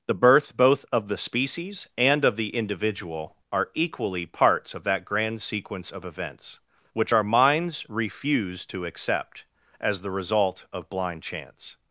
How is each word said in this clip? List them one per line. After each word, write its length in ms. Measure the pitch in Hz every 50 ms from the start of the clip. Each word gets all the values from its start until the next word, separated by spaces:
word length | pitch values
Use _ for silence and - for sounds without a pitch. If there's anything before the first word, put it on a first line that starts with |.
| _
The 60 | - 113
birth 440 | 90 120 123 131 147 - - -
both 280 | - 127 131 139 - - _
of 160 | - 120 104
the 100 | 101 101
species 720 | - - - - 123 135 139 - 175 170 196 208 - - _ _
and 280 | - 123 135 143 151 139
of 100 | 127 104
the 200 | 110 113 104 -
individual 800 | 120 110 101 101 82 104 110 101 - 98 85 80 80 78 - _ _ _ _
are 180 | 104 95 98 - _
equally 520 | - 165 160 - - 117 101 92 90 87
parts 480 | 82 - - 135 117 90 80 _ - -
of 100 | 90 85
that 220 | 101 98 92 90
grand 360 | - 101 107 110 110 113 107
sequence 500 | - - - 104 95 - 104 92 85 -
of 140 | - 95 85
events, 540 | 90 78 92 87 73 57 _ - - - _ _ _ _ _ _ _ _
which 200 | 110 110 -
our 120 | 120 110
minds 640 | 104 104 110 120 131 139 147 160 175 175 156 - -
refuse 760 | - 107 113 113 101 - - - 147 147 123 101 90 90 87 -
to 180 | - - 95 87
accept 600 | 85 - - - - 104 78 - _ _ - - _ _ _ _ _ _ _
as 220 | - 110 101 90
the 100 | 92 101
result 540 | 95 95 92 90 104 107 101 92 90 - - _
of 180 | - 92 85 _
blind 340 | 95 95 92 90 85 80 -
chance. 540 | - 90 82 69 67 _ _ - - - _ _ _